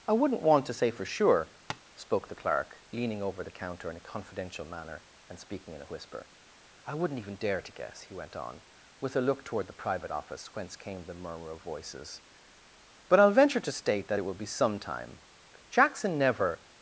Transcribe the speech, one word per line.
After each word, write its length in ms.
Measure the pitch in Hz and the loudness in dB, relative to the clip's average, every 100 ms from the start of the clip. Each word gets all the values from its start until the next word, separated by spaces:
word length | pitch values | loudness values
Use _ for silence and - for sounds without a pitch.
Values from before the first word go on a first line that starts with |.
| - | 2
"I 60 | |
wouldn't 280 | 226 285 240 | 4 4 4
want 240 | 156 147 | 6 6
to 80 | 131 | 4
say 160 | 120 120 | 0 0
for 160 | 110 | 0
sure," 460 | 95 - 202 92 80 - - - - | -6 2 6 6 4 -12 -12 -12 -12
spoke 340 | - - 101 - | -20 -2 -2 -2
the 120 | - | -6
clerk, 400 | 92 73 69 - - | 0 0 -2 -12 -10
leaning 300 | 113 120 107 | -4 -4 -2
over 220 | 98 92 | -4 -4
the 80 | 85 | -10
counter 400 | - 92 87 87 | -8 -8 -6 -8
in 60 | 82 | -10
a 140 | - | -10
confidential 540 | 110 92 98 90 - | -10 -8 -10 -8 -10
manner 400 | 78 85 80 76 - - - | -10 -10 -10 -14 -16 -20 -20
and 100 | 87 | -18
speaking 360 | - 101 - | -12 -12 -12
in 80 | 78 | -14
a 80 | 71 | -12
whisper. 400 | 80 - 64 - - - - - - - | -12 -10 -14 -14 -20 -20 -20 -20 -16 -10
"I 80 | |
wouldn't 240 | 147 170 135 | -4 -4 -4
even 160 | 101 | -8
dare 260 | 98 107 95 | -4 -2 -2
to 100 | - | -6
guess," 300 | - 58 - | -12 -12 -14
he 140 | - | -14
went 200 | 95 78 | -12 -10
on 280 | 92 60 76 - - - - | -10 -10 -12 -20 -20 -20 -6
with 160 | 135 | -2
a 60 | 135 | 0
look 240 | 127 131 | 0 -2
toward 220 | - 113 95 | -4 -4 -4
the 120 | - | -6
private 300 | 107 92 82 | -4 -4 -4
office 460 | 76 - 67 - | -6 -6 -14 -10
whence 220 | 110 90 - | -10 -10 -10
came 280 | 107 95 | -10 -10
the 80 | 85 | -10
murmur 380 | 87 87 82 82 | -10 -10 -10 -10
of 100 | 82 | -10
voices, 600 | 87 76 - 71 73 - - - - - - - - - - | -8 -10 -10 -14 -14 -16 -20 -20 -20 -20 -20 -20 -20 -20 6
"but 120 | 185 | 8
I'll 140 | 202 | 10
venture 280 | 208 277 247 | 8 6 4
to 100 | 151 | -4
state 380 | - - 104 - | -2 0 0 0
that 100 | 101 | 0
it 60 | |
will 100 | 95 | 0
be 120 | 92 | -4
some 340 | 104 - 117 101 | -8 0 2 2
time. 400 | - 62 60 - - - - - - | -6 -8 -8 -16 -20 -20 -20 -20 -2
Jackson 480 | - 294 294 202 151 | 4 4 4 -2 4
never 440 | 135 117 92 82 - - | 2 4 0 -2 -12 -20